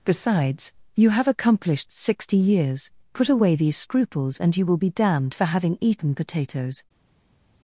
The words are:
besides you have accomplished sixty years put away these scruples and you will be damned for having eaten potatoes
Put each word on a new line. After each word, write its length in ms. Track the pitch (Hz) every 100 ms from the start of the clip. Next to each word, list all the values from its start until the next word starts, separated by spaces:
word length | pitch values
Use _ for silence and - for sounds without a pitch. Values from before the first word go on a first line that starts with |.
besides 680 | - 180 240 190 135 143 - - -
you 160 | - 220
have 160 | 214 254
accomplished 640 | - 233 220 175 143 -
sixty 460 | - - 208 - 196
years 520 | 190 202 139 135 - - _
put 160 | - 254
away 260 | 262 196
these 220 | 156 156 147
scruples 600 | - 254 247 151 135 135
and 180 | 170 175
you 100 | 180
will 120 | 170
be 120 | 190
damned 440 | - 214 151 131
for 120 | - 175
having 320 | 180 175 175
eaten 340 | 233 208 151
potatoes 720 | 139 160 160 139 135 127 131 _ _ _ _ _ _ _ _ _